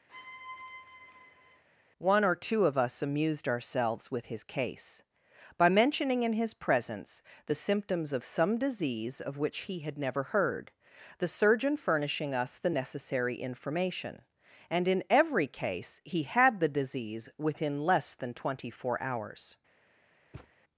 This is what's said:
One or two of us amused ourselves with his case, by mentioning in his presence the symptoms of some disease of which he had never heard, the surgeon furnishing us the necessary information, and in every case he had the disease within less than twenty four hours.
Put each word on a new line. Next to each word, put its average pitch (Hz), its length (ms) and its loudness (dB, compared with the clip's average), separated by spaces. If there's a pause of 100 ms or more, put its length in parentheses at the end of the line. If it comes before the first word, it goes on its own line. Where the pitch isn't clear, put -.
(2000)
One 196 260 4
or 175 100 4
two 214 300 2
of 143 120 4
us 123 260 2
amused 147 440 0
ourselves 120 640 0
with 120 140 -4
his 113 180 -8
case, - 600 -6 (520)
by 175 120 8
mentioning 247 540 4
in 233 100 0
his 220 200 -2
presence 117 720 -2 (220)
the 151 100 0
symptoms 180 580 0
of 127 120 -2
some 196 340 2
disease 135 640 -2
of 139 160 -6
which 147 240 -2
he 180 200 -6
had 143 160 -8
never 135 280 -2
heard, 165 480 0 (460)
the 175 100 0
surgeon 240 480 4
furnishing 147 580 0
us 123 240 -2
the 175 120 0
necessary 131 680 -2
information, 147 880 -4 (480)
and 175 160 2
in 190 200 2
every 262 380 6
case - 580 -6
he 160 200 -2
had 233 360 4
the 160 80 4
disease 131 720 -4
within 147 480 -2
less 175 300 2
than 123 180 -8
twenty 131 380 -6
four - 280 -2
hours. 117 580 -6 (1200)